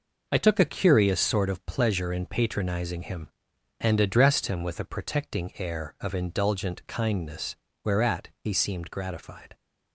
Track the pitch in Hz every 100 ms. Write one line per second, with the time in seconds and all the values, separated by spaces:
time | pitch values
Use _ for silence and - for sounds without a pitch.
0 | _ _ _ 135 214 - 165 - 185 127
1 | 101 92 - 110 95 92 - - 117 90
2 | 87 90 92 - 117 - 92 87 87 85
3 | 82 87 78 _ _ _ _ _ 113 107
4 | 104 117 135 - - 90 87 - 95 -
5 | - 147 - 98 87 - 90 82 78 _
6 | 98 92 90 - 101 101 95 - - -
7 | 110 101 78 73 - - _ _ 107 101
8 | 117 87 - _ 107 95 - 90 87 -
9 | 92 85 - - - - _ _ _